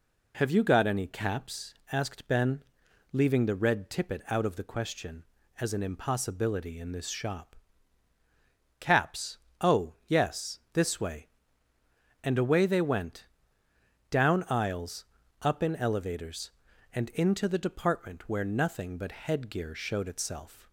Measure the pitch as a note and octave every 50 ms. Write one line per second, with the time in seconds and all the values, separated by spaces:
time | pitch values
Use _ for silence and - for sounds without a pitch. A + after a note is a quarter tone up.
0 | _ _ _ _ _ _ _ - C#3 C3 D#3 G#3 A3+ - C3+ A2+ A2 G#2 G2+ G2+
1 | F#2 F2 - - G#2+ G2 G2 B2 - - - - - - - _ _ - - C3+
2 | C#3 - - - - - B2+ B2 B2 B2+ C3+ C#3+ _ _ _ _ _ _ _ _
3 | _ _ - C3 C#3+ C#3 C3+ B2+ A#2+ G#2+ G2+ F#2 A2 A#2 A#2 G2+ F#2 _ - -
4 | F3+ - F#2+ F2 - - A2+ A2+ A2 G#2+ F2 F#2+ G2 - - A#2 A2+ - - -
5 | - F2 E2 E2 - _ _ _ _ _ _ - - G#2+ G#2+ G2+ G2 F#2+ F#2 -
6 | - - B2+ B2 - - F#2+ F#2 A2+ A2+ G#2+ F#2 E2+ F2 E2 E2 E2+ F2 F2+ F2+
7 | E2+ - - - - G#2+ G2 E2 - _ - - _ _ _ _ _ _ _ _
8 | _ _ _ _ _ _ _ _ _ _ _ _ _ _ _ _ - - F3 A#2+
9 | D#2+ - - - - - - _ _ _ _ _ - F3+ D#3+ G2+ F2 D#2 - _
10 | _ _ D3+ D#3+ A#2+ E2+ - - - - - _ _ _ _ E3 E3+ - - -
11 | G#2+ F2 D#2 D2+ - _ _ _ _ _ _ _ _ _ _ _ _ _ _ _
12 | _ _ _ _ - - C3 B2 B2 B2+ D3+ E3+ F#3+ F#3 F#3+ F#3 E3+ D3 C3 G2+
13 | F2 D#2+ - - - _ _ _ _ _ _ _ _ _ _ _ _ _ _ _
14 | _ _ - C3 C3 D3 E3+ F#3 F3 - C3 A#2+ G#2+ G2 F2+ F2 E2+ E2+ - -
15 | - _ _ _ _ _ _ _ - D3 D3 - E3 D#3+ D#3+ - B2 A#2 G#2+ G#2
16 | F2+ F#2 F2 E2 E2 E2 D#2+ - - - _ _ _ _ _ _ _ _ - B2+
17 | A#2 - - - E3 F#3 G3 - G#3 F#3+ F#3 F3+ - F3 - - - F3 E3 -
18 | - - F2 E2 - - G#2+ G#2 G2+ G2 G#2 A#2 D#3 E3+ - - F#2+ F2+ F#2 F2
19 | G2 F#2 - - - - D#3+ D3 B2+ G#2 - F#2+ E2 D#2 D#2+ - - - A2 G#2
20 | F#2+ F2+ E2+ - - - F#2 D2+ E2 - - - - _